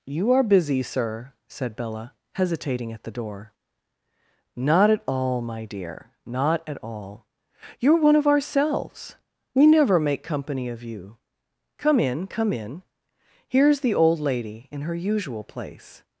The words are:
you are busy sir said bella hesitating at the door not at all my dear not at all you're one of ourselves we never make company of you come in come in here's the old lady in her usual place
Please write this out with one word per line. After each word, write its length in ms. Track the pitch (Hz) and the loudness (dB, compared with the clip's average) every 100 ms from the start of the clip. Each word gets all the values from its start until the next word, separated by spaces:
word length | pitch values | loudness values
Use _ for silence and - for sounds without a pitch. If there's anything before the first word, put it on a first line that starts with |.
you 260 | - 147 214 | -6 -2 2
are 120 | 254 | 2
busy 380 | 233 196 147 131 | 4 4 4 -2
sir 520 | 127 131 113 110 127 _ _ | -2 -2 -2 -4 -10 _ _
said 280 | - 123 | -6 -6
bella 380 | 110 117 110 117 _ _ | -4 -6 -6 -10 _ _
hesitating 580 | - 180 165 147 123 113 | -2 -2 0 -2 -4 -4
at 120 | 110 | -8
the 80 | - | -8
door 420 | 107 110 101 107 _ _ _ _ _ _ _ _ _ _ | -8 -8 -10 -14 _ _ _ _ _ _ _ _ _ _
not 340 | - 135 165 214 | -6 0 4 4
at 140 | 214 - | 2 -2
all 340 | 135 131 123 | -2 -2 -2
my 240 | 120 113 | -4 -6
dear 460 | 110 98 85 - - _ | -8 -8 -8 -10 -18 _
not 420 | - 127 143 165 - | -8 -2 0 -2 -4
at 100 | 143 | -10
all 420 | 113 107 98 107 _ _ _ _ - - | -8 -10 -10 -14 _ _ _ _ -20 -2
you're 200 | 254 330 | 2 4
one 160 | 302 | 4
of 120 | 302 285 | 4 4
ourselves 880 | 294 - 269 302 240 - - - - _ _ _ | 2 0 -2 0 -2 -6 -14 -20 -20 _ _ _
we 140 | 262 302 | 6 8
never 320 | 311 254 180 | 8 6 4
make 240 | 151 143 | 2 -2
company 440 | - 147 139 135 123 | -2 -4 -2 -4 -4
of 120 | 117 | -6
you 340 | 117 110 95 113 _ _ _ _ _ _ | -8 -10 -12 -18 _ _ _ _ _ _
come 220 | 302 285 | 2 2
in 280 | 135 131 190 | 2 -2 -4
come 240 | - 220 | -2 0
in 320 | 123 104 160 _ _ _ _ _ _ _ | -2 -4 -10 _ _ _ _ _ _ _
here's 340 | 254 294 285 | 4 4 4
the 120 | 247 | 2
old 260 | 196 165 165 | 4 4 4
lady 480 | 147 127 110 110 - | 0 -2 -4 -12 -12
in 100 | 143 | -8
her 140 | 151 | -6
usual 480 | 170 185 214 156 110 | -4 -2 -2 -4 -8
place 600 | 104 135 90 - - - _ _ | -8 -10 -10 -12 -20 -20 _ _